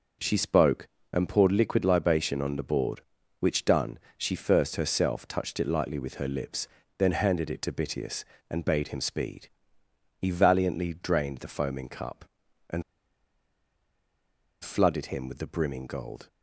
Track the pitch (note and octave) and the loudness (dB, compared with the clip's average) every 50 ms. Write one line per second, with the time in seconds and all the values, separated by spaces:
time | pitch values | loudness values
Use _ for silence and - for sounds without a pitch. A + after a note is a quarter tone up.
0 | _ _ _ _ - - G#2+ G2 - - - F2+ D#2+ C#2+ C2 - - _ _ _ | _ _ _ _ -2 -2 0 -2 0 4 6 6 6 6 4 0 -8 _ _ _
1 | _ _ - F2 F2+ - - G#2 G2 F2+ F#2+ G#2 A2+ - - A2+ G2 F#2 F2+ F2+ | _ _ -2 -2 -2 2 4 4 6 6 6 2 2 2 0 0 4 4 2 4
2 | D#2 F2 E2 D#2 - - C#2+ C#2 C#2 C#2+ C#2+ C#2 C#2 - D2+ C#2 B1+ A1 G#1+ - | 4 2 2 2 0 -2 -2 -2 -2 -2 -2 -4 -2 0 0 0 0 0 -4 -8
3 | _ _ _ _ _ _ _ _ - F#2 - - - - F2+ D#2 A#1+ A1 A1 - | _ _ _ _ _ _ _ _ 0 0 0 2 2 4 4 4 2 -2 -8 -14
4 | _ - _ _ - - F#2 - - - G2 E2+ D2 - - - D#2+ - - - | _ -20 _ _ -4 -4 -4 -4 2 4 4 4 4 2 -2 -4 -4 -2 0 0
5 | F2 C#2 A#1 - - _ - - - - - - D#2 - E2 D#2 C2+ B1 D2 C#2+ | 0 0 0 -4 -10 _ -6 -6 -6 -4 -4 -4 -2 0 0 -2 -2 -2 -4 -6
6 | B1+ C2 - - D2 C2+ C#2 C2+ - - - - - _ _ _ _ _ _ - | -6 -8 -6 -4 -4 -4 -2 -4 -6 -6 -10 -12 -12 _ _ _ _ _ _ 0
7 | F#2+ F#2 F2+ - G#2+ G2+ F#2 E2 D#2+ C#2+ D2+ - - - C#2 - D#2 - - B1 | 2 2 2 2 2 0 0 0 -2 -4 -6 -6 -6 -6 -4 -4 -4 -4 -4 -8
8 | G#1 G#1 - - - _ - _ _ _ - E2+ D#2+ F2 D#2+ D2+ D2 - C#2+ C2+ | -8 -8 -10 -12 -12 _ -20 _ _ _ -6 -4 0 0 0 0 -2 -4 -6 -6
9 | - - _ D2+ C2 G#1 G1+ G1+ - _ _ _ _ _ _ _ _ _ _ _ | -6 -6 _ -4 -6 -6 -8 -14 -20 _ _ _ _ _ _ _ _ _ _ _
10 | _ _ _ _ - F#2+ F2 F2 G2 F2+ F#2 F#2 F#2 F2+ - - F2 E2+ E2 E2 | _ _ _ _ -4 -2 4 6 6 6 6 6 2 0 0 -2 -4 -4 -4 -6
11 | - - F2 D#2 D2 C#2 C#2 B1+ - D2+ - - D2 C#2 C2+ C2+ C2 B1+ - - | -2 0 2 2 2 -2 -6 -8 -12 -10 -4 -2 -2 -2 -2 -6 -8 -10 -10 -10
12 | B1 B1 - _ - _ _ _ _ _ _ _ _ - - F2 E2+ _ _ _ | -8 -10 -10 _ -18 _ _ _ _ _ _ _ _ -6 -6 -6 -6 _ _ _
13 | _ _ _ _ _ _ _ _ _ _ _ _ _ _ _ _ _ _ _ _ | _ _ _ _ _ _ _ _ _ _ _ _ _ _ _ _ _ _ _ _
14 | _ _ _ _ _ _ _ _ _ _ _ _ - - - - G2 F2 D2+ D2+ | _ _ _ _ _ _ _ _ _ _ _ _ -18 -8 2 4 4 4 4 0
15 | C#2+ - - C#2 C2 C2 B1+ C2+ D2+ - - E2+ D#2+ C#2+ C2+ B1+ C2 B1+ - C2+ | -6 -6 -6 -6 -6 -8 -6 -8 -8 -6 -2 -2 -2 -2 -4 -8 -10 -8 -8 -8
16 | A#1 A1+ A1 A#1 - _ _ _ | -8 -10 -14 -14 -16 _ _ _